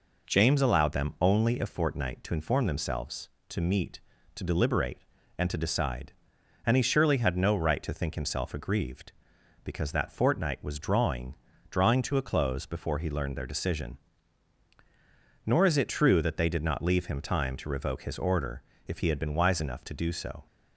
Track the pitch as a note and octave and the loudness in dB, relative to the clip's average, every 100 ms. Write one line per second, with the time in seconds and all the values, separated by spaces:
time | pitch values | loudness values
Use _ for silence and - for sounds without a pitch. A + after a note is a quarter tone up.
0 | _ _ - F#2+ A2+ C#3+ C3+ E2+ D2+ D2 | _ _ -2 4 4 4 4 4 4 2
1 | D2 - F#2 G#2+ A2+ A#2+ G2+ - D#2+ D2+ | -2 2 4 4 2 0 -4 0 -2 0
2 | C2 A1+ - E2 - C3 A2 C#2 - A#1+ | -6 -6 -4 -4 0 0 2 -2 -2 -4
3 | B1 - - _ _ - E2+ G2+ E2 - | -6 -12 -14 _ _ -2 0 0 -2 -8
4 | _ _ _ - F2 E2+ B2+ A2+ B1+ - | _ _ _ -8 -2 2 2 2 -2 -6
5 | _ _ _ - F2+ E2+ D#2+ - D2 B1+ | _ _ _ -2 -2 0 -4 -2 -2 -4
6 | C2+ - _ _ _ _ - C3 A#2+ D3+ | -10 -18 _ _ _ _ 0 2 2 2
7 | D#3 C3+ A2 F2+ G2 G#2 D#2+ D2 - D#2 | 2 4 2 2 2 2 2 0 -2 -4
8 | E2 D2+ D2 C#2 B1 D2 E2 G#2 C2+ B1+ | -4 -4 -4 -4 -4 -6 -2 -2 -2 -8
9 | - _ _ _ _ _ - - C#2+ D2+ | -18 _ _ _ _ _ -10 -4 -2 -2
10 | - - B2+ - D#2+ C#2 D2+ D2 E2 G#2 | -4 0 0 0 -4 -4 -6 -6 0 2
11 | A2 B1+ B1+ - _ _ - F2+ G2 B2+ | 2 -2 -8 -12 _ _ -6 2 4 4
12 | B2 C#3 - F2 C#2 C2 - D#2 - D2 | 0 -2 0 0 0 -2 -6 -6 -2 -2
13 | D#2+ D2 C#2 C#2 B1+ C#2 F#2 D#2 A#1+ B1 | -2 -2 -4 -4 -6 -4 -2 -2 -6 -10
14 | _ _ _ _ _ _ _ _ _ _ | _ _ _ _ _ _ _ _ _ _
15 | _ _ _ _ - C3+ F#3+ D3 - - | _ _ _ _ 0 4 4 2 0 4
16 | - F2+ E2 - E2+ D#2+ D#2 D2 E2+ F2+ | 6 6 4 0 0 2 -2 0 2 2
17 | - C#2+ - F2 C2 C2 D2+ C#2 C#2+ C2 | 0 -6 -2 -2 0 -4 -4 -4 -2 -4
18 | - C#2 F2 F2+ B1 A#1+ _ _ - E2 | -6 -4 0 0 0 -8 _ _ -10 -2
19 | E2 D2 D2 D2+ F2+ F#2 D2 B1+ - C#2+ | 0 0 -2 2 2 2 -4 -6 -10 -4
20 | E2 E2 C2+ D2+ - _ _ | -4 -4 -8 -10 -16 _ _